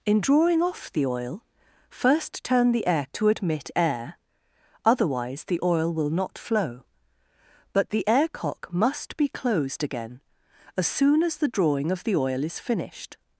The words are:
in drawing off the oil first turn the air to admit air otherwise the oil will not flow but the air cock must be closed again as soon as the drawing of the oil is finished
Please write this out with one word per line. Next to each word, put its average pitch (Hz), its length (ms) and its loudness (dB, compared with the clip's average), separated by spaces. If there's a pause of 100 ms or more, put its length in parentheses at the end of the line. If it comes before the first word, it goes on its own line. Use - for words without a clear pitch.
in 214 160 2
drawing 320 440 4
off - 280 -4
the 143 140 0
oil 123 380 -4 (460)
first - 540 0
turn 247 280 2
the 233 160 0
air 156 260 0
to 214 140 2
admit 170 460 0
air 131 420 -2 (680)
otherwise 143 600 0
the 175 180 -2
oil 170 300 0
will 156 180 0
not 170 280 -4
flow 147 460 -4 (880)
but 196 180 0
the 214 160 0
air 269 220 4
cock - 440 -6
must 202 440 0
be 285 100 2
closed 190 560 -2
again 123 380 -6 (560)
as 180 100 -2
soon 285 360 4
as 339 140 0
the 294 120 0
drawing 151 420 0
of 185 140 -4
the 214 100 0
oil 131 300 0
is 165 160 -8
finished - 560 -6 (240)